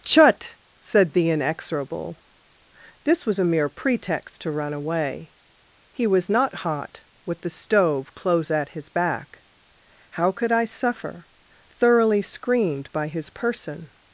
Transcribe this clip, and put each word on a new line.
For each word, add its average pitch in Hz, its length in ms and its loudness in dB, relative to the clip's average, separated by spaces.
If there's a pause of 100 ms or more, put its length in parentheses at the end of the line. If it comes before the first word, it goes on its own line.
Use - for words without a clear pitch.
"Chut!" - 520 4 (240)
said 185 340 2
the 170 160 2
inexorable, 156 880 -4 (840)
"this 330 240 0
was 196 120 0
a 175 140 2
mere 151 160 2
pretext - 720 -4
to 160 120 -6
run 147 200 -4
away; 151 640 -4 (580)
he 233 160 -2
was 185 220 2
not 247 340 0
hot, 151 380 -6 (240)
with 170 160 -6
the 175 80 -6
stove 160 640 0
close 170 360 0
at 151 200 0
his - 180 -12
back; 156 520 -4 (720)
how 175 200 0
could 233 220 -2
I 233 100 2
suffer, - 640 -6 (420)
thoroughly 226 520 4
screened 185 720 -2
by 151 140 -2
his 156 220 -6
person?" 165 600 -6 (240)